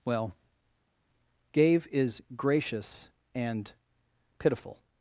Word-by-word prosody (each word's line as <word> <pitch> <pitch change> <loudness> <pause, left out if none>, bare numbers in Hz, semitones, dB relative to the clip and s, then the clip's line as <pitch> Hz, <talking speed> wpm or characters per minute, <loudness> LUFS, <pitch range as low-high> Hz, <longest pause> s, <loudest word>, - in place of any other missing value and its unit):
Well, 110 -6 -2 1.2
Gave 160 +2 +6
is 130 -6 0
gracious 120 - -1 0.2
and 115 -4 -4 0.7
pitiful!" - - -1
120 Hz, 70 wpm, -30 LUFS, 110-145 Hz, 1.2 s, Gave